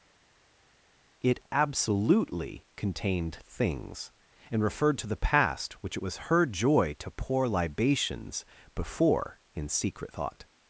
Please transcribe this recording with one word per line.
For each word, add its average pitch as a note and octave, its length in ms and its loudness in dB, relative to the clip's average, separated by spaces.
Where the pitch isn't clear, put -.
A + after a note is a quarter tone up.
It B2 200 4
absolutely A2+ 1160 2
contained F#2 600 -2
"things" - 760 -6
and A2 120 0
referred C#3 360 2
to - 80 -8
the G#2+ 100 -2
past A2+ 560 2
which - 140 -6
it - 80 -6
was - 260 -8
her E3+ 200 4
joy G2+ 500 2
to - 140 -10
pour C3 360 -2
libations F2 960 0
before - 680 0
in D2 140 -6
secret - 440 -4
thought. - 360 -8